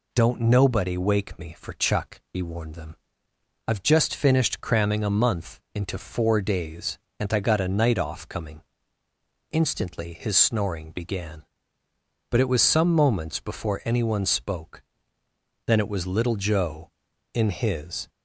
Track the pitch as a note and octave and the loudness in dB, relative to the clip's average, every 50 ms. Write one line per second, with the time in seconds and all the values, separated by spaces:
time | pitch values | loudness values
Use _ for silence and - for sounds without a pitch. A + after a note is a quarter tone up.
0 | _ _ _ - A#2 A#2+ - - A#2 A2+ A#2+ B2+ C#3 C3 A#2 G#2+ F#2 F#2 F2+ F2+ | _ _ _ 2 2 2 2 2 4 4 6 6 6 6 4 0 0 0 -2 0
1 | F2+ G2+ G2+ G#2 G2+ - - - F2 D#2+ E2 - - - F2+ _ - - G#2+ F2 | 2 2 2 2 0 -4 -10 -10 -10 -12 -12 -12 -12 -12 -6 _ -2 0 0 -2
2 | - _ - - _ _ - F2+ F2+ E2+ E2 E2+ D#2+ D#2+ D#2 E2 D#2+ D#2 D2+ _ | -2 _ -18 -20 _ _ -6 -6 -4 -4 -6 -8 -8 -8 -10 -10 -12 -12 -14 _
3 | _ _ _ _ _ _ _ _ _ _ _ _ _ - A2+ G2 - - D3+ D#3+ | _ _ _ _ _ _ _ _ _ _ _ _ _ -4 -4 -2 2 2 4 4
4 | - - - - - C#3 C3 C3 B2 - - - - - A#2+ A2 G#2 G#2 G#2 G#2+ | 4 0 -4 0 2 4 4 4 2 0 -4 -6 -2 0 2 2 2 2 0 0
5 | G#2+ G#2 G2+ G#2 A#2+ B2 G2+ E2+ D2+ - - - _ _ _ G2+ F#2+ - - - | 0 0 2 2 2 2 0 -2 -6 -12 -18 -20 _ _ _ -6 -6 -4 -6 -8
6 | - - - - A2+ A2+ A2 G#2+ G2 G2+ G2 F2+ E2 D#2 D#2 C#2+ - - - _ | -10 -6 -2 0 2 2 2 2 2 0 -2 -2 -2 -6 -8 -8 -8 -8 -10 _
7 | _ _ _ _ G#2 G2 A2+ G#2+ G2 A#2+ A2 G2+ F#2+ F#2 F#2+ G2+ A2+ B2 A#2 G2+ | _ _ _ _ -4 0 0 0 2 2 0 2 0 0 0 2 2 2 2 0
8 | D#2+ D2+ - - - - - E2 D#2+ D2+ D2+ D#2+ _ _ _ _ _ _ _ _ | -2 -4 -6 -10 -12 -8 -8 -8 -8 -8 -12 -16 _ _ _ _ _ _ _ _
9 | _ _ _ _ _ _ _ _ _ _ - D#3+ E3 - - - G#2+ F2+ - - | _ _ _ _ _ _ _ _ _ _ 0 0 0 0 0 -4 -6 -6 -6 -8
10 | E2+ E2+ E2 - - G#2+ G2 - - - A#2+ A2 G2+ F#2+ E2+ D#2 D2+ D#2+ - F2+ | -8 -8 -10 -6 -4 0 4 4 4 4 2 0 0 0 -2 -4 -8 -8 -8 -8
11 | E2+ - G2+ F2+ E2+ D#2 D#2+ D#2+ - _ _ _ _ _ _ _ _ _ _ _ | -6 -4 -6 -6 -6 -8 -12 -14 -16 _ _ _ _ _ _ _ _ _ _ _
12 | _ _ _ _ _ _ - A#2 C3 A2+ B2+ A#2+ - - - D#3 E3 F3 E3+ D#3+ | _ _ _ _ _ _ 2 2 2 2 2 2 2 2 4 4 4 4 4 4
13 | D3 C#3 A2 F2 D#2+ D#2+ - - _ - - - - G#2+ G2 - - A#2 A#2+ A#2+ | 4 4 2 0 -2 -6 -8 -8 _ -8 -10 -4 -2 -2 -4 -2 -2 -2 0 0
14 | A#2 A2+ A2 G2+ G2 - - - - - F#2 E2 D#2+ _ - - _ _ _ _ | 0 0 0 0 0 -2 -2 -4 -4 -6 -6 -6 -8 _ -20 -20 _ _ _ _
15 | _ _ _ _ _ _ _ _ _ _ _ _ _ - A#2 G#2+ G#2 G2+ G#2 F#2+ | _ _ _ _ _ _ _ _ _ _ _ _ _ 2 2 2 2 0 -2 -4
16 | E2+ F#2 F#2 G#2+ A#2 B2 A#2 G2+ F#2+ G#2 G#2+ G2 F2+ D#2 D2+ D#2+ D#2+ _ _ _ | -2 0 0 0 0 0 -2 -2 0 0 2 2 0 -2 -4 -10 -14 _ _ _
17 | _ _ _ _ _ _ _ A#2+ A2 G#2 F2+ - - A2 F2 D2+ D2 E2+ - - | _ _ _ _ _ _ _ 0 0 0 0 0 -2 -2 -2 -2 -6 -8 -10 -10
18 | - _ _ _ | -10 _ _ _